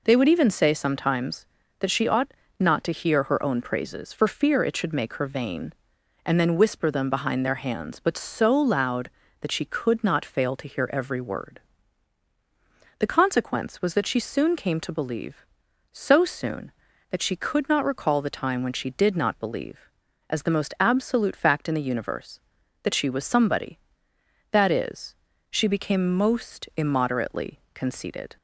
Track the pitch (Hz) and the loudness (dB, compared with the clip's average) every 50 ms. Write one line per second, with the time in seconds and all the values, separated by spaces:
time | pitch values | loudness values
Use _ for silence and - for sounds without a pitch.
0 | _ - 233 247 269 285 339 349 302 214 - - - 151 156 - - 139 139 135 | _ 6 6 8 8 6 6 6 4 2 4 4 2 2 2 2 0 -2 -2 0
1 | - 143 131 123 123 151 165 - - _ _ _ _ _ _ _ - 175 - - | 0 -2 0 0 -4 -6 -8 -12 -16 _ _ _ _ _ _ _ -4 -2 0 0
2 | 226 - - 233 269 _ - _ _ _ _ _ 185 175 156 - - - 160 - | 0 2 2 0 0 _ -8 _ _ _ _ _ 2 2 2 2 0 -4 -6 -2
3 | - 170 151 143 131 - 143 - - 143 127 120 - - - 76 - - - 76 | 0 2 2 2 2 2 0 0 0 0 -2 -2 -4 -4 -4 -4 -4 -6 -8 -12
4 | - - - - 220 202 - - - 294 302 240 160 - - - - 160 156 135 | -12 -14 0 0 0 0 2 0 2 2 2 2 0 0 -2 -4 -4 -2 -2 -4
5 | 117 117 - - 147 135 139 135 123 104 85 78 - 156 - _ _ _ _ _ | -4 -4 -4 -6 -6 -4 -4 -4 -4 -4 -6 -6 -8 -10 -12 _ _ _ _ _
6 | _ _ _ _ _ - 165 170 170 170 165 170 214 220 - _ - 156 143 143 | _ _ _ _ _ 0 2 2 4 2 4 4 4 4 4 _ -2 0 0 0
7 | 135 135 135 135 135 135 127 127 131 131 135 135 - 131 113 82 78 73 - - | 0 0 -2 -2 -2 -2 -2 0 0 -2 -2 -2 -4 -6 -6 -4 -6 -10 -12 -4
8 | _ 170 - - - - - - 226 220 262 294 302 254 180 139 131 127 123 123 | _ -4 -4 -2 -8 -6 0 2 2 4 4 4 2 2 2 0 0 0 -2 -4
9 | 123 - _ _ _ _ _ _ - 147 - - 147 _ - - - 226 233 226 | -6 -8 _ _ _ _ _ _ -8 -6 -4 -6 -6 _ -6 -2 2 0 0 2
10 | - 190 160 143 - - - 143 131 127 135 - - - - - 131 - - 139 | 2 0 0 0 -2 -2 -2 0 0 0 -2 -6 -10 -8 -4 -4 -2 -2 -2 -6
11 | 123 139 135 127 123 107 95 64 50 - - - _ _ _ _ _ _ _ _ | -4 -4 -6 -6 -4 -4 -6 -6 -6 -10 -18 -20 _ _ _ _ _ _ _ _
12 | _ _ _ _ _ _ _ _ _ _ _ _ _ _ _ _ _ _ _ _ | _ _ _ _ _ _ _ _ _ _ _ _ _ _ _ _ _ _ _ _
13 | 220 - - 320 359 392 - 233 - - - 240 - - - - - 175 - 202 | -4 2 4 4 4 4 4 0 0 0 -4 -4 -4 -6 -8 -6 -6 -2 0 -2
14 | 202 - - 247 - - - 277 294 330 349 311 - 185 160 160 - - 160 160 | -2 0 -2 -2 -2 0 0 2 2 2 0 0 -2 -2 -2 -2 -4 -6 -6 -6
15 | 143 123 123 107 67 - 147 - _ _ _ _ _ _ _ _ _ _ _ - | -4 -4 -6 -6 -6 -10 -12 -18 _ _ _ _ _ _ _ _ _ _ _ -14
16 | - - 269 320 359 339 - - - 117 - - - 143 _ _ _ _ _ _ | 4 6 6 6 6 2 -2 -6 -6 -6 -6 -6 -10 -14 _ _ _ _ _ _
17 | _ _ - 180 - - 185 - - - - 294 277 - 302 294 - 277 262 - | _ _ -6 -4 -2 -4 -4 -4 -4 -2 -2 -2 2 2 0 2 2 0 -4 0
18 | - 160 147 147 143 143 - - - 131 127 123 127 127 127 - - 135 131 - | 0 2 2 2 0 -2 -6 -4 -2 -2 -2 0 -2 -4 -4 -4 -6 -8 0 2
19 | 196 214 190 175 131 110 - _ - 107 117 92 64 53 - - - _ _ _ | 2 2 2 2 0 0 -2 _ -8 -6 -6 -6 -8 -8 -12 -18 -20 _ _ _
20 | _ _ _ _ _ _ 156 151 - 170 165 156 151 - - - 190 214 254 262 | _ _ _ _ _ _ -4 -2 0 0 0 0 0 -4 -2 0 2 2 2 0
21 | - - - 240 208 - - - - 160 143 - _ - 160 156 143 131 123 117 | 0 -2 0 0 0 0 -2 2 2 2 2 2 _ -4 -2 -2 -2 -2 -2 -2
22 | - - 58 60 - - - _ _ _ _ _ _ _ _ _ _ 202 - - | -2 -4 -6 -6 -8 -14 -20 _ _ _ _ _ _ _ _ _ _ -2 -2 0
23 | - 135 127 131 - - - 240 233 202 113 90 - - - _ _ _ _ _ | -2 -2 -2 -2 -2 2 4 4 4 4 2 0 -2 -8 -14 _ _ _ _ _
24 | _ _ _ _ _ _ _ _ _ _ - 208 202 185 160 117 - - - - | _ _ _ _ _ _ _ _ _ _ 2 4 4 4 4 2 0 -2 -8 -12
25 | - - _ _ _ _ _ _ _ _ - - 233 202 202 196 - - 202 190 | -16 -18 _ _ _ _ _ _ _ _ -2 0 2 2 0 -2 0 0 0 2
26 | 180 180 180 185 202 220 240 233 - - - - - - _ - 156 147 139 131 | 2 2 2 2 2 2 2 0 -4 -12 -16 -16 -18 -8 _ -2 0 0 2 2
27 | 127 123 123 123 - - - - 73 - - _ _ _ _ - - 127 - - | 2 2 0 -2 -2 -2 -4 -6 -6 -6 -10 _ _ _ _ -4 -4 -4 -4 -4
28 | - 87 - - - - - _ | -8 -8 -10 -10 -12 -14 -16 _